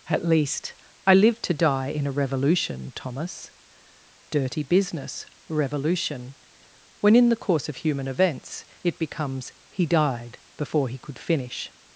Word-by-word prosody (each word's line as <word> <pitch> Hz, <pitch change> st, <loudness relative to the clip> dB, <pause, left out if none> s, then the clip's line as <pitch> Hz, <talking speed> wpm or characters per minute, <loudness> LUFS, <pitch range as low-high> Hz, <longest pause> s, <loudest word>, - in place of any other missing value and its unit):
"At 160 Hz, +1 st, 0 dB
least, 155 Hz, -3 st, +1 dB, 0.3 s
I 190 Hz, -, +9 dB
lived 220 Hz, +4 st, +6 dB
to 175 Hz, -, +1 dB
die 140 Hz, -4 st, +1 dB
in 145 Hz, -1 st, -2 dB
a -, -, -1 dB
revolution, 135 Hz, -, 0 dB
Thomas. 135 Hz, +7 st, -7 dB, 0.8 s
Dirty 145 Hz, 0 st, -1 dB
business, 175 Hz, -1 st, 0 dB, 0.2 s
revolution. 145 Hz, -3 st, -2 dB, 0.7 s
When 210 Hz, +2 st, +7 dB
in 240 Hz, 0 st, +8 dB
the 235 Hz, -, +4 dB
course 175 Hz, -10 st, -1 dB
of 150 Hz, -, -7 dB
human 140 Hz, -4 st, -2 dB
events, 145 Hz, +1 st, -1 dB, 0.2 s
it 175 Hz, -1 st, -1 dB
becomes" 140 Hz, -5 st, -5 dB, 0.2 s
He 180 Hz, -3 st, -1 dB
died 130 Hz, -7 st, 0 dB, 0.2 s
before 145 Hz, -2 st, 0 dB
he 130 Hz, +3 st, -8 dB
could 140 Hz, 0 st, -13 dB
finish. 135 Hz, -7 st, -3 dB
150 Hz, 140 wpm, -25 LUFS, 135-170 Hz, 0.8 s, I